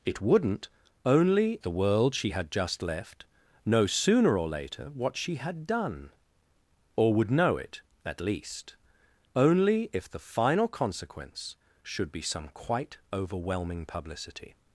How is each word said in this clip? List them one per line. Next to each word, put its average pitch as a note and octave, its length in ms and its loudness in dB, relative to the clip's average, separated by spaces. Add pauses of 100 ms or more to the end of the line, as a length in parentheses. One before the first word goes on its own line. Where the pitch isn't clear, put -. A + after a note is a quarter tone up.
It - 160 -2
wouldn't, A2+ 480 2 (360)
only F#3+ 580 4
the F2+ 80 -4
world G2+ 440 2
she G#2 160 -2
had E2 200 -6
just - 320 -4
left, E2 420 -8 (400)
know A2 220 6
sooner G3 500 4
or E2 120 -2
later D#2 440 -8
what B2+ 240 -4
she E3+ 200 -6
had D#3 300 -8
done, A2+ 440 -6 (840)
or A2 180 6
would G#2+ 180 4
know C#3+ 260 4
it, - 240 -12 (240)
at D#2 160 -6
least, - 540 -4 (600)
only F#3+ 580 4
if - 160 -4
the - 100 -12
final D#3 480 2
consequence - 920 -8 (260)
should - 280 -4
be D#2+ 100 -8
some D2+ 280 -8
quite - 480 -6 (140)
overwhelming F2 760 -4
publicity. - 680 -12 (180)